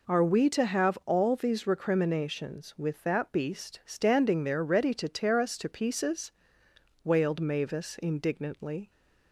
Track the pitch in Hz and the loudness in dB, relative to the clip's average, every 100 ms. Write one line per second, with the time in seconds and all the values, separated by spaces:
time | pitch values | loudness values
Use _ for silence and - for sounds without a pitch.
0 | - 175 170 208 285 285 233 190 190 190 | 2 2 4 4 4 2 0 2 2 0
1 | - 175 214 247 247 220 - 180 - 190 | 0 2 2 2 0 0 0 0 2 2
2 | 170 160 147 - 147 147 - - 151 151 | 2 0 -2 -6 -10 -10 -16 -6 -6 -4
3 | 170 196 - 160 135 190 - - - - | -2 -2 0 -2 -2 -6 -12 -16 -18 0
4 | 214 254 240 165 139 143 156 185 269 240 | 4 4 4 2 0 -2 2 2 2 -2
5 | 151 - 214 233 247 - - - 226 - | -6 -2 0 0 0 -4 -8 -4 -4 -2
6 | 294 320 - _ _ _ _ _ _ _ | -4 -4 -8 _ _ _ _ _ _ _
7 | 160 165 151 160 156 147 143 156 - - | 2 2 2 0 -2 0 -2 -4 -8 -6
8 | 170 151 160 147 147 - 147 156 208 _ | -4 -2 -2 -2 -8 -8 -8 -10 -12 _
9 | _ _ _ | _ _ _